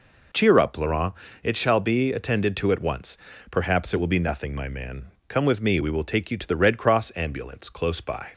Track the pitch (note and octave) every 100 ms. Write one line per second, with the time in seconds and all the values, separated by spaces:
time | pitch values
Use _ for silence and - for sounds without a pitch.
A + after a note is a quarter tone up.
0 | _ _ - - A3 C3+ D2+ - D#2 D#2
1 | F2 - - - - A2+ B2+ A2 G#2 A#2+
2 | C3 A#2 - A2+ G2+ G2 G2 G2 E2 C2
3 | - - - - - F#2 F2+ F2+ - F2+
4 | F2 F2+ E2 C#2+ D2 C#2 C2+ C2+ B1+ C2
5 | B1+ _ _ C3 C#3+ G#2+ G#2+ F2+ D2+ D#2
6 | D2+ A2 F#2+ A2+ - F2 G#2 - - A2+
7 | A2+ F2+ D#2+ C2 A#1+ - - - E2 E2+
8 | - - -